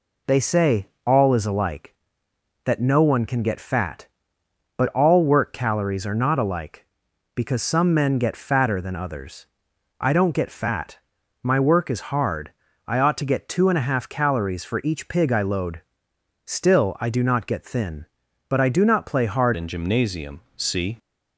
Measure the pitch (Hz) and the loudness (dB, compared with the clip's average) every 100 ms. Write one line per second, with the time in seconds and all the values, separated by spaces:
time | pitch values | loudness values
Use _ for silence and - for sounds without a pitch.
0 | _ _ - 135 123 175 165 110 - _ | _ _ 0 0 2 2 4 2 -2 _
1 | - 135 139 120 104 101 92 76 - _ | 2 4 6 4 0 -2 -2 -6 -16 _
2 | _ _ _ _ _ _ - 120 127 143 | _ _ _ _ _ _ -4 0 2 4
3 | 156 131 110 123 110 - - 127 90 - | 4 2 0 -2 -2 -4 -2 -2 -2 -8
4 | - _ _ _ _ _ _ - 127 - | -20 _ _ _ _ _ _ -2 -2 2
5 | 151 175 151 143 120 - 120 107 101 98 | 4 4 4 2 2 -4 -2 -2 -2 -4
6 | 101 107 131 156 104 90 78 - _ _ | -4 -2 0 0 -2 -4 -8 -16 _ _
7 | _ _ _ - 117 120 - 160 175 160 | _ _ _ -6 -4 -4 0 2 2 2
8 | 143 135 117 - - 135 123 95 92 90 | 2 0 -2 -4 -2 0 2 0 -4 -6
9 | 90 76 67 - _ _ _ _ _ _ | -8 -10 -12 -18 _ _ _ _ _ _
10 | 131 160 185 143 170 - 110 101 - - | 0 2 2 0 -4 -4 -6 -4 -8 -16
11 | _ _ _ _ 123 131 135 170 170 113 | _ _ _ _ -2 2 4 2 0 -8
12 | - 143 123 78 76 _ _ _ - 123 | -4 -2 -2 -4 -10 _ _ _ -6 0
13 | 143 143 135 139 - - 190 175 123 131 | 0 0 -2 -2 -2 0 2 2 0 -4
14 | - - 147 131 98 90 - 113 151 156 | -6 -4 0 0 -2 -4 -4 -4 -4 -6
15 | - 175 151 113 98 98 90 85 _ _ | -4 -2 2 0 0 -2 -4 -8 _ _
16 | _ _ _ _ - - 180 185 101 - | _ _ _ _ -12 -2 4 4 4 -2
17 | 117 120 123 123 - 110 - 127 95 76 | -4 0 0 0 -2 -6 -4 -4 -4 -8
18 | - _ _ _ _ 135 131 127 214 220 | -14 _ _ _ _ 0 2 2 2 2
19 | - 139 113 117 123 90 82 87 85 117 | 0 -2 0 2 0 0 -4 -4 0 0
20 | 117 90 71 73 _ - - 95 90 113 | 0 -4 -10 -14 _ -8 -4 -2 -4 -6
21 | _ _ _ | _ _ _